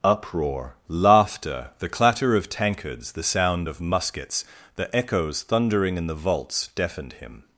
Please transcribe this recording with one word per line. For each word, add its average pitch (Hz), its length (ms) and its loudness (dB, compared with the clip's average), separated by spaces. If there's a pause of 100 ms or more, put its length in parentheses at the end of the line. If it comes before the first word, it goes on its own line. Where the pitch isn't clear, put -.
Uproar, 73 720 0 (120)
laughter, 87 880 4
the 92 100 -6
clatter 120 480 2
of 95 140 0
tankards, 80 600 -6
the 82 100 -10
sound 87 480 0
of 78 140 -10
muskets, 85 640 -4 (320)
the - 180 -6
echoes 92 480 0
thundering 104 540 2
in 82 100 -4
the 80 80 -4
vaults 78 600 -4
deafened 78 380 -4
him. 58 300 -18 (140)